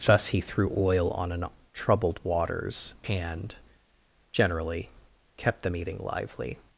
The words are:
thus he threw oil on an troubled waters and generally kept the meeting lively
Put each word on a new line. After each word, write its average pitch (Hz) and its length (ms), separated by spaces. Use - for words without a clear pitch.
thus 101 220
he 95 140
threw - 340
oil 92 360
on 90 200
an 85 140
troubled 95 500
waters 85 720
and 87 480
generally 85 580
kept - 260
the 95 60
meeting 87 320
lively - 600